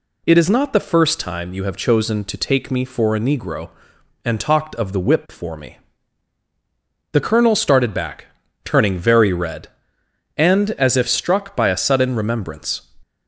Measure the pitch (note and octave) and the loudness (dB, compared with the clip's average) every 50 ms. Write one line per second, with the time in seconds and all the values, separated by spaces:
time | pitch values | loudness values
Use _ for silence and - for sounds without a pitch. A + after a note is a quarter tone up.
0 | _ _ _ _ _ E3 E3 E3+ D#3+ E3 G#3 B3+ C#4+ C#4+ - G3+ - - - E3 | _ _ _ _ _ 4 4 4 4 4 2 2 0 0 0 -2 -2 2 2 2
1 | D#3+ - - - - F#2 E2+ E2+ F2 F2+ F#2 F#2+ F#2+ G2 F#2 - - B2+ A#2 A2 | 2 2 0 -4 -6 -6 -6 -6 -6 -6 -6 -4 -4 -4 -4 -2 0 2 2 2
2 | G#2+ - A2 G#2 G2+ - - G#2+ - - C3+ C3+ - - C3 B2+ B2+ B2 - - | 2 0 -2 -4 -4 -6 -6 -8 -2 0 0 -2 0 -2 -2 -2 -2 -4 -2 0
3 | A2+ G#2+ A2 G#2+ G#2+ C3 D3 A#2+ - F#2 D#2 D2+ E2+ - _ _ _ _ _ _ | 0 0 0 0 0 0 -2 -2 -4 -8 -8 -8 -10 -12 _ _ _ _ _ _
4 | _ _ _ _ _ B2 A2+ G#2+ - - D#3 D3+ D3 - - - A2 F#2+ F#2+ F#2+ | _ _ _ _ _ -4 -4 -2 0 0 0 0 0 -4 -6 -6 -4 -2 -2 -2
5 | F2+ G#2+ D#3+ D#3 - - - - - E2 D#2+ D2+ D2 B1 - _ _ _ _ _ | 2 2 0 0 0 -12 -14 -10 -8 -8 -8 -10 -14 -18 -18 _ _ _ _ _
6 | _ _ _ _ _ _ _ _ _ _ _ _ _ _ _ _ _ _ _ _ | _ _ _ _ _ _ _ _ _ _ _ _ _ _ _ _ _ _ _ _
7 | _ _ - D3 - - A3 A#3 A#3+ A#3 G#3+ - - - C#3 C3 B2 A2+ F#2 G2 | _ _ -2 -2 0 2 2 4 4 4 2 0 2 2 4 4 2 0 -2 -6
8 | E2 D#2 - - - _ _ _ _ _ _ _ _ - - C#3 A2 G2+ F#2 F2 | -6 -6 -10 -16 -20 _ _ _ _ _ _ _ _ 0 2 2 2 2 0 0
9 | E2+ A#2 A#2 A#2 A2+ G2 F2+ E2+ F2 D#2+ D#2 - - - _ _ _ _ _ _ | 2 4 4 6 4 4 2 -2 -4 -6 -6 -10 -14 -18 _ _ _ _ _ _
10 | _ _ _ _ _ _ _ - D3+ F3 F#3+ G3+ G#3 G3 - - C3 B2+ A#2+ C3 | _ _ _ _ _ _ _ 0 2 4 4 2 0 -2 -2 0 0 2 2 0
11 | B2 - - - - - F3+ G3+ G3 - - - A#2 G2+ F#2 - - - C3+ B2+ | 0 0 -4 -4 0 0 0 0 -2 -6 -2 0 0 0 0 -2 0 0 2 2
12 | C3 B2+ B2+ A2+ G#2 G#2+ A#2 A#2 F#2 E2 D2 - - - - - _ _ _ - | 2 0 0 -2 -2 -2 -2 -4 -4 -8 -10 -10 -8 -8 -8 -10 _ _ _ -20
13 | - _ _ _ _ | -20 _ _ _ _